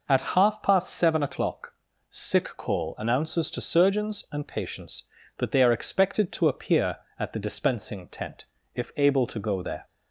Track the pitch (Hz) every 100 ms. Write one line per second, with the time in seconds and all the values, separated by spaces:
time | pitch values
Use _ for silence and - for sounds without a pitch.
0 | - 135 - - 208 - - 190 - -
1 | 165 151 143 - 101 - - _ _ _
2 | _ - - 185 185 - - 95 78 -
3 | 110 127 160 170 156 - - 165 190 196
4 | 214 208 - 147 - - 92 - 87 -
5 | _ _ _ - 117 135 123 117 - -
6 | 196 - 190 - 160 - - 160 92 87
7 | _ - 110 113 104 - 143 120 - 101
8 | 87 - 82 - - _ _ - - -
9 | 143 135 117 113 107 95 87 78 - _
10 | _